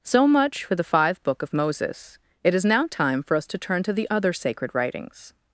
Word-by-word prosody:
So 255 +3 +5
much 285 0 +3
for 190 - -1
the 170 - -1
five 165 +2 +2
book 135 0 -2
of 150 - -9
Moses: 150 -1 -4 0.2
it 180 - +3
is 185 +2 +1
now 225 +9 +4
time 135 - -1
for 150 +2 0
us 155 - -2
to 200 - -6
turn 185 0 -2
to 210 - -2
the 220 +1 -3
other 210 -4 +1
sacred 130 -6 -5
writings. 125 -1 -5
180 Hz, 230 wpm, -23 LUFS, 150-215 Hz, 0.2 s, So